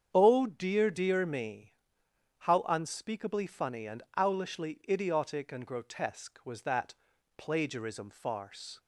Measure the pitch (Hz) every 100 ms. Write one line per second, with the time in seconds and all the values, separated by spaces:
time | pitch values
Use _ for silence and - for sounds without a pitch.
0 | _ 185 208 254 254 165 185 208 214 165
1 | 185 185 180 143 110 104 107 _ _ _
2 | _ _ _ _ - 175 - 160 160 -
3 | - 220 208 208 190 - 139 117 110 113
4 | - - 196 190 180 - 160 - - 190
5 | 190 156 139 147 139 127 120 123 113 -
6 | 110 - - - - 113 - 123 - -
7 | _ _ _ - - 160 147 127 113 104
8 | 104 - 131 107 98 - - -